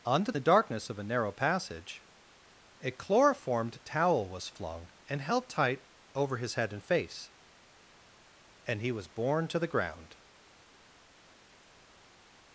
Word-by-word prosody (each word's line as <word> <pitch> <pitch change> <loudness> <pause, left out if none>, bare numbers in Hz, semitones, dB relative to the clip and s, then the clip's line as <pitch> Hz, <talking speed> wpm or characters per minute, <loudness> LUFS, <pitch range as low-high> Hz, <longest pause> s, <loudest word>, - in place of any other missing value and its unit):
On 195 - +3
the - - -2
the 145 - -1
darkness 160 - +5
of 105 - -8
a - - -6
narrow 115 -1 0
passage, 130 - -2 0.8
a 130 - -2
chloroformed 130 - +3
towel 160 - +3
was 90 0 -8
flung 85 +2 -11 0.2
and 140 0 -3
held 245 - 0
tight 130 +1 +1 0.3
over 135 -1 0
his 120 -2 -4
head 115 -4 -1
and 100 -1 -10
face, - - -1 1.3
and 115 -3 -2
he 125 +1 0
was 105 -7 -7
borne 140 - 0
to 170 +2 -1
the 170 0 -2
ground. 80 -3 -3
125 Hz, 135 wpm, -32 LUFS, 105-160 Hz, 1.3 s, darkness